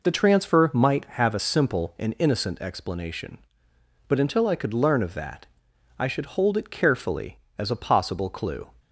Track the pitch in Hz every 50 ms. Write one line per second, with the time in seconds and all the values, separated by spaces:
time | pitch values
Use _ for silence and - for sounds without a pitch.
0 | _ 180 165 - - 202 202 196 196 - - 165 165 151 - 120 123 139 139 143
1 | - - - - 120 113 107 98 - - - 156 143 127 - 87 82 - _ -
2 | - 110 113 _ 170 151 127 - - 98 85 - - 92 - - - 98 90 87
3 | 85 82 85 - - - - - _ _ _ _ _ _ _ _ _ _ _ _
4 | _ _ - 127 139 143 - 226 226 214 180 - - 110 107 117 135 156 151 123
5 | 101 85 85 - 73 69 62 - - _ _ _ _ _ _ _ _ _ _ -
6 | 127 135 - - 143 - - - 185 208 196 214 - - - - - 156 127 -
7 | - - 82 65 53 - - _ _ _ _ - 107 98 117 - - - 131 101
8 | 95 - 98 85 98 92 - - - 87 71 50 - - _ _ _ _